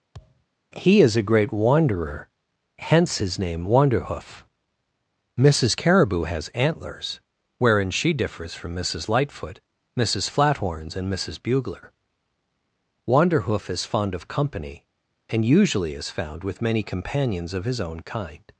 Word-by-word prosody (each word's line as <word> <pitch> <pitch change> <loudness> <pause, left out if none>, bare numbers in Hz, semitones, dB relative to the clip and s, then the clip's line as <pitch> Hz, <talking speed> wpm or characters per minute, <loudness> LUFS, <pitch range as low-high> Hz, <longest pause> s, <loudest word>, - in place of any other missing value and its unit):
"He 195 +3 +6
is 115 - +6
a 115 - +2
great 110 0 +2
wanderer, 105 - +1 0.5
hence 165 0 +3
his 95 -3 -3
name 85 -3 -5
Wanderhoof. 130 +1 +1 0.9
Missus 130 -6 +5
Caribou 105 - +3
has 80 0 -6
antlers, 150 +7 -3 0.4
wherein 105 -6 +3
she 150 - +1
differs 85 - -6
from 85 - -11
Missus 90 +4 -4
Lightfoot, 130 +6 -2 0.4
Missus - - 0
Flathorns 100 - -1
and 95 0 -5
Missus 95 -2 -5
Bugler. 125 +2 -4 1.2
Wanderhoof 135 - +2
is 90 0 -3
fond 100 -3 -2
of 90 - -12
company 140 - -5 0.5
and 110 0 0
usually 125 - +3
is 70 +1 -8
found 75 +3 -8
with 95 +1 -7
many 115 -2 0
companions 95 -2 -4
of 95 -1 -5
his 125 -3 -3
own 80 -3 -8
kind. - - -9
105 Hz, 130 wpm, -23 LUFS, 90-140 Hz, 1.2 s, He